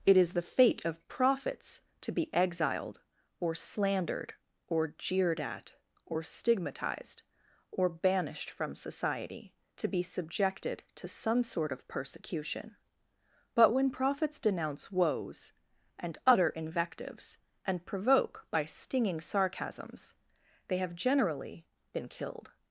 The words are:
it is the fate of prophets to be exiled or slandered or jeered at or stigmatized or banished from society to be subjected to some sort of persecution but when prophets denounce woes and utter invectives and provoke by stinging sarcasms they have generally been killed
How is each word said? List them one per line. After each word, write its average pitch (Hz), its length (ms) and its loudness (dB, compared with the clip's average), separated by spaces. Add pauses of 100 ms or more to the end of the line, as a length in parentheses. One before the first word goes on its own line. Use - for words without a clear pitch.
it 190 140 8
is 185 160 6
the 175 80 0
fate - 420 4
of - 240 -4
prophets - 720 0 (200)
to - 100 -4
be 165 220 -2
exiled 143 680 0 (380)
or 165 140 -2
slandered 190 800 -2 (340)
or 160 300 0
jeered 180 420 0
at 120 360 -8 (320)
or 160 160 -2
stigmatized - 960 0 (500)
or 185 160 2
banished 170 640 0
from 151 240 -6
society 127 800 -4 (240)
to - 100 -2
be 175 140 0
subjected 175 800 -2 (140)
to - 120 -10
some 233 360 0
sort 156 280 -2
of 127 160 -8
persecution - 920 -6 (760)
but 226 200 8
when 269 180 2
prophets 277 480 0
denounce 160 520 -2
woes 151 600 0 (460)
and 170 260 -6
utter 196 240 8
invectives - 880 -4 (260)
and 180 220 -2
provoke 220 640 0
by 151 160 0
stinging 196 560 0
sarcasms - 920 -4 (520)
they 185 100 0
have 175 180 -4
generally 170 720 0 (260)
been 156 140 -4
killed - 440 -8 (180)